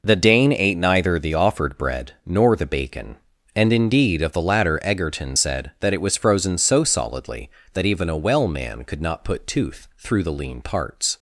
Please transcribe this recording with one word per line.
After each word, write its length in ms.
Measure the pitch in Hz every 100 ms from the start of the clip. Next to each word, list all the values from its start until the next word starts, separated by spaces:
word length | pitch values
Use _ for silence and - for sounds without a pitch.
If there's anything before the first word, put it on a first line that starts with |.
The 120 | 101
Dane 360 | 101 - 113 139
ate 280 | 139 98 85
neither 400 | 92 92 90 85
the 160 | 80
offered 420 | 80 95 - 71 -
bread 360 | 65 64 64 _
nor 300 | - 92 120
the 100 | 110
bacon, 520 | 69 71 65 - 52 - _ _ _
and 160 | - 110
indeed 520 | 113 113 131 131 80
of 100 | 82
the 80 | 87
latter 380 | 85 107 90 78
Egerton 560 | 95 95 80 - 69
said 360 | 67 76 67 69 _
that 140 | 101
it 80 | 95
was 140 | 95 -
frozen 440 | 113 101 95 87
so 240 | - 135
solidly 680 | 160 - 57 64 - 117 - _ _
that 120 | - 90
even 220 | 92 85
a 80 | 78
well 300 | 87 147 113
man 380 | 71 60 55
could 180 | - 73
not 220 | 82 -
put 240 | - - -
tooth 400 | 151 85 - - _
through 280 | - 107
the 100 | 82
lean 260 | 71 67 62
parts. 580 | - 95 64 _ - - _